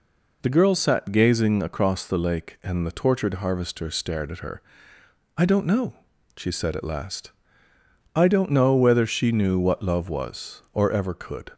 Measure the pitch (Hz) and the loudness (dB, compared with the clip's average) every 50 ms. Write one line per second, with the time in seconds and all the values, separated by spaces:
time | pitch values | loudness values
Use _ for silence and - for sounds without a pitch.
0 | _ _ _ _ _ _ _ _ - 123 131 165 190 196 190 180 - 170 131 - | _ _ _ _ _ _ _ _ -4 0 2 4 4 4 2 0 0 0 0 0
1 | - 98 101 107 113 120 120 113 110 107 107 101 85 85 - - 104 95 95 - | -2 0 2 4 6 6 4 4 2 2 2 0 0 -4 -2 0 0 0 0 -2
2 | - - 95 87 87 87 85 82 - - - _ - 95 90 90 85 82 - - | -4 -4 -2 0 0 0 -2 -2 -6 -10 -20 _ -8 -4 -4 -2 -2 -4 -6 -2
3 | - 131 131 - - 101 98 95 101 92 92 90 87 - - - 82 80 - - | 0 0 0 0 -2 -4 -4 -4 -4 -4 -4 -4 -6 -8 -8 -8 -8 -8 -8 -8
4 | - - 82 78 76 71 82 80 - - - - _ _ _ - - - - - | -6 -6 -6 -6 -6 -8 -10 -12 -10 -12 -14 -14 _ _ _ -20 -20 -20 -20 -20
5 | _ _ _ _ _ _ _ - 175 175 196 202 - 156 196 254 247 117 - _ | _ _ _ _ _ _ _ -2 2 2 2 2 2 2 0 0 0 -4 -8 _
6 | _ _ _ _ _ _ _ - - 90 87 - - 82 73 - - 80 78 71 | _ _ _ _ _ _ _ -8 -6 -6 -6 -4 -4 -4 -4 -4 -6 -6 -6 -8
7 | 69 95 - - - - _ _ _ _ _ _ _ _ _ _ _ _ _ _ | -8 -10 -12 -14 -14 -20 _ _ _ _ _ _ _ _ _ _ _ _ _ _
8 | _ _ _ 160 175 185 202 196 190 - 139 135 127 135 135 131 127 120 120 120 | _ _ _ 2 2 4 4 2 0 2 2 4 4 4 4 6 6 6 6 4
9 | 113 110 - - 123 117 113 110 101 95 92 92 90 92 90 - - 92 87 87 | 2 0 -2 0 0 0 2 2 2 2 2 2 2 2 0 0 -2 -2 -2 -2
10 | 87 95 80 69 65 57 - - - - - - _ _ _ 110 101 - - 104 | -2 -4 -6 -6 -6 -6 -10 -14 -16 -16 -18 -20 _ _ _ 0 0 2 0 0
11 | 92 95 85 _ - - 71 60 - - - | -2 -4 -6 _ -10 -12 -12 -12 -12 -14 -20